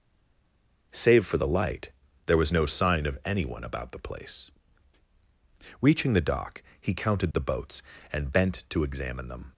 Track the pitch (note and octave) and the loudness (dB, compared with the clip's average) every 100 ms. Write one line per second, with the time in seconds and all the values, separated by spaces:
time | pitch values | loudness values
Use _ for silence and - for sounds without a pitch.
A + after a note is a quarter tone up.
0 | _ _ _ _ _ _ _ _ _ - | _ _ _ _ _ _ _ _ _ 4
1 | A#2+ A#2 F#2+ D#2+ C#2+ F2+ F2 - - _ | 8 8 6 -2 0 0 -2 -6 -12 _
2 | _ _ - D#2+ D#2+ E2 D2+ - F#2 E2 | _ _ 0 2 4 2 0 2 2 2
3 | D2 C#2 F2 G2+ C2+ A#1 A#1 A1+ A#1 - | -2 -6 -4 -4 -4 -8 -10 -10 -10 -14
4 | - - - - - _ _ _ _ _ | -12 -12 -8 -8 -8 _ _ _ _ _
5 | _ _ _ _ _ _ - - C3+ D#3 | _ _ _ _ _ _ -20 2 4 4
6 | C#3 G2 C#2+ C2 G1+ - - - - F#2 | 4 2 2 -4 -6 -14 -20 -8 -4 -2
7 | A2 G2+ F2 - C#2+ B1 - - - - | 0 0 0 0 -2 -4 -6 -10 -10 -20
8 | - D2 C#2 F#2 F#2+ F2 - E2+ C#2+ C2+ | -8 -6 0 2 2 -2 -4 -2 -2 -4
9 | B1+ B1+ B1 B1 B1+ | -6 -8 -10 -12 -14